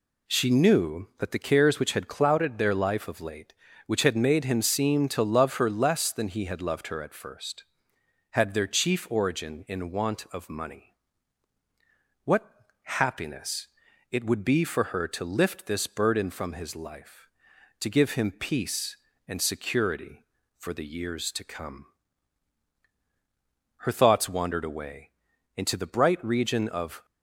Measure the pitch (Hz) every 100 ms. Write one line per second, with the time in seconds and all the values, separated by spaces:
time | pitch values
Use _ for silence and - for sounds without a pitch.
0 | _ _ _ - 127 123 185 170 82 80
1 | 95 _ 104 113 - 139 147 139 131 -
2 | 92 - 143 156 160 110 107 98 95 107
3 | - 82 80 78 - _ - - - 110
4 | 147 113 127 156 131 120 - - 139 143
5 | 139 - 110 117 135 - 117 104 139 165
6 | - - 104 101 92 90 87 80 - 80
7 | 73 - 73 65 - - _ _ _ _
8 | _ _ _ 117 104 104 98 - 170 180
9 | - 113 98 85 78 78 - 95 87 95
10 | 110 107 - 90 - 78 78 69 _ _
11 | _ _ _ _ _ _ _ _ _ _
12 | _ _ - 202 - _ _ _ - -
13 | 131 - 78 71 - - - _ _ _
14 | _ 120 113 117 98 147 165 - - 95
15 | 85 - 87 101 - - - 101 - -
16 | 107 110 95 - 92 85 82 80 80 73
17 | - - _ _ _ _ _ _ 110 139
18 | 143 - 107 - - 147 90 - - -
19 | _ _ - 87 - 98 - 120 104 78
20 | 73 - _ _ _ _ - 80 76 80
21 | 87 82 - - - - 78 67 69 _
22 | _ _ _ _ _ _ _ _ _ _
23 | _ _ _ _ _ _ _ _ - -
24 | 123 104 - 92 87 85 80 76 73 71
25 | - _ _ _ _ - 98 95 87 117
26 | 147 180 113 120 120 120 107 87 85 -
27 | _ _